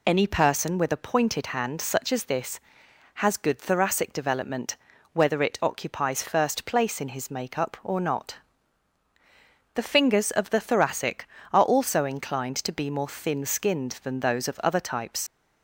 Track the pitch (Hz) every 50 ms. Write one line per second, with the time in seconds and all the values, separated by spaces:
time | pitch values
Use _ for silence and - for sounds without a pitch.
0 | _ 180 170 185 202 196 - - 160 143 143 - - - 180 185 170 - 151 -
1 | - - - 247 240 220 - 147 - - - 131 123 123 147 160 - - - -
2 | - - 254 240 - - 139 127 123 - - - _ _ _ - - - _ _
3 | - _ _ - - 208 202 - - 156 135 - - - 185 180 190 190 - -
4 | - - _ 156 135 139 131 131 - - 135 127 - - - _ _ _ _ _
5 | _ _ _ 165 156 143 160 143 147 - - - 170 156 - - - 160 - -
6 | 143 135 135 - - - - 165 151 147 - - - - - 240 233 214 - -
7 | 139 131 127 135 - - 139 131 127 127 - 156 165 - - - - - 190 185
8 | 180 160 131 - - - - - _ _ _ _ _ _ _ _ _ _ _ _
9 | _ _ _ _ _ _ _ _ _ _ _ _ _ _ _ - 226 - - 285
10 | 285 262 208 202 214 - - - 196 - - 220 - - 247 208 160 - - -
11 | - 123 - - - _ - - - - - 190 - - 233 269 254 - - 165
12 | 143 139 135 139 - - 147 135 123 127 135 - - - 160 - 147 143 143 143
13 | 143 139 - - - 165 147 143 139 - - - - 208 185 147 131 127 - -
14 | _ 135 131 131 127 127 120 123 123 - - - - 170 165 180 - - - 120
15 | 113 - - - - - _ _ _ _ _ _